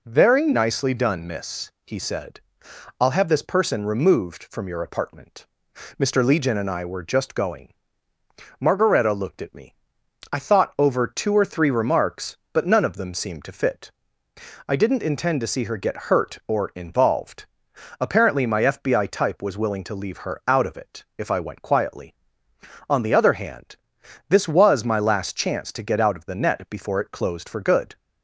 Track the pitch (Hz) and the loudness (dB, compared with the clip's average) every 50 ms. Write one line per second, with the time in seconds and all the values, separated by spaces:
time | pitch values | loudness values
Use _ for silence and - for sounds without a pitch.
0 | _ 117 113 139 180 233 254 277 320 311 269 120 113 113 - - - 135 127 110 | _ 0 4 6 6 6 6 4 4 2 2 2 2 2 0 -2 -2 -2 0 0
1 | 123 110 98 82 82 85 85 - - - - - - - _ _ _ - 110 95 | 0 0 0 -2 -6 -8 -8 -8 -10 -10 -12 -12 -12 -14 _ _ _ -10 -10 -8
2 | - - 98 78 - - - - _ _ _ _ _ - - - - - _ _ | -6 -6 -6 -6 -8 -12 -18 -20 _ _ _ _ _ -20 -20 -20 -20 -20 _ _
3 | 123 131 127 180 196 160 160 147 - - - 185 175 - 135 107 101 104 107 117 | 0 2 2 0 2 2 2 0 0 -2 -2 -2 0 0 -4 -4 -2 -2 -2 2
4 | 151 190 175 120 92 87 85 - - - - - 101 92 87 85 85 - - - | 4 4 4 4 2 -4 -10 -16 -20 -12 -10 -10 -8 -6 -6 -6 -6 -4 -4 -4
5 | 87 - - 76 - _ _ - - _ _ _ _ _ _ - - - - - | -4 -4 -8 -20 -20 _ _ -20 -20 _ _ _ _ _ _ -20 -20 -20 -4 -2
6 | 139 131 - 135 123 123 147 170 131 131 110 101 101 98 92 87 90 90 92 92 | -2 0 2 2 4 4 2 2 2 -2 -2 -2 -2 -4 -4 -6 -6 -6 -8 -8
7 | 85 - - 135 135 - - - 101 92 80 65 67 _ _ _ _ _ _ _ | -6 -2 -2 -2 -2 -2 -4 -4 -4 -4 -6 -10 -16 _ _ _ _ _ _ _
8 | _ _ _ _ _ _ _ - - - - _ 131 147 190 185 220 220 185 131 | _ _ _ _ _ _ _ -20 -20 -20 -14 _ 0 0 2 4 4 4 4 4
9 | 110 107 104 101 98 90 _ - - 82 - 73 67 - _ _ _ _ _ _ | 4 2 0 0 -4 -8 _ -12 -14 -14 -12 -20 -20 -20 _ _ _ _ _ _
10 | _ _ _ _ - - - 139 - - 208 196 - - _ - 147 143 120 127 | _ _ _ _ -12 -8 -8 -8 2 4 4 4 4 2 _ 2 2 2 4 2
11 | 120 117 _ - - 208 208 208 202 190 - 165 160 147 127 117 110 123 160 151 | -2 -2 _ -4 -2 2 2 2 2 2 0 0 2 2 2 2 2 2 2 2
12 | 110 90 - - - - - _ _ _ _ 160 - 175 214 220 160 110 90 101 | 2 0 -2 -8 -12 -12 -12 _ _ _ _ -2 2 2 2 2 2 0 -4 -6
13 | 95 90 90 - - 101 85 76 - - 95 - - - - _ - - _ _ | -8 -8 -8 -8 -8 -8 -8 -8 -12 -14 -6 -2 -2 -2 -2 _ -20 -20 _ _
14 | _ _ _ _ _ _ _ - - - - - - - 143 139 202 226 269 240 | _ _ _ _ _ _ _ -20 -20 -20 -20 -18 -6 -4 0 0 2 2 2 -2
15 | 208 165 147 - - 175 165 135 117 107 - 135 117 101 117 101 - 104 - - | -2 -4 -4 -2 -2 -2 -2 -2 -4 -4 -4 -4 -4 -4 -6 -4 -4 -4 -4 -4
16 | - - 196 139 - - - - _ - 110 104 98 - _ 90 87 85 87 123 | -2 2 2 2 2 -2 -10 -16 _ -4 -2 -2 -2 -4 _ -12 -12 -4 0 2
17 | 131 113 82 52 - - - - - _ _ _ _ _ _ - - - - _ | 2 2 2 -2 -6 -12 -20 -20 -20 _ _ _ _ _ _ -20 -20 -20 -8 _
18 | 135 - - 214 233 214 113 139 131 113 110 107 113 135 - - _ 135 123 110 | -6 0 2 4 4 4 2 0 0 0 2 2 2 2 0 -2 _ 0 2 2
19 | 104 98 - - 143 110 92 _ 104 101 90 101 110 107 101 98 90 - 110 98 | 0 -2 -4 -2 -2 -2 -2 _ -6 -6 -4 -2 -2 -2 -2 -4 -6 -8 -8 -8
20 | 104 98 87 - - 95 - - _ - 131 135 117 85 - - - _ - - | -8 -8 -10 -8 -8 -8 -10 -6 _ 2 2 2 2 0 -6 -10 -16 _ -20 -20
21 | - _ _ - 104 - 101 92 82 78 64 - - - 143 131 104 - - - | -20 _ _ -10 -4 -2 -2 -2 -2 -6 -12 -14 -2 2 2 2 2 -2 -6 -12
22 | 71 - _ _ _ _ _ _ _ _ _ _ - - - - - - 147 131 | -16 -16 _ _ _ _ _ _ _ _ _ _ -20 -20 -20 -20 -2 0 0 0
23 | 110 110 120 214 214 190 113 95 104 80 64 60 - _ - _ _ _ _ _ | 2 4 2 4 4 4 2 2 -6 -10 -10 -14 -18 _ -20 _ _ _ _ _
24 | _ - - - _ _ 170 202 - - 143 170 202 202 156 120 101 120 113 107 | _ -20 -20 -20 _ _ 2 2 2 4 4 6 6 6 4 2 0 0 0 2
25 | 104 110 104 98 92 - - - - 185 135 87 - - - - 104 - 110 107 | 2 2 2 0 -2 -6 -8 -6 -4 -4 -4 -4 -6 -8 -12 -10 -4 -2 0 2
26 | 110 107 98 82 - - 92 98 143 165 - - - _ 110 104 - 104 98 98 | 2 2 0 -2 -8 -8 -4 -2 0 0 -2 -2 -8 _ -10 -8 -4 -2 -2 -2
27 | 104 _ - - 117 95 87 85 - - - 110 98 - 180 117 - - - _ | -2 _ -6 -2 -2 -2 -2 -4 -10 -8 -10 -4 0 2 2 2 0 -4 -16 _
28 | _ _ _ _ | _ _ _ _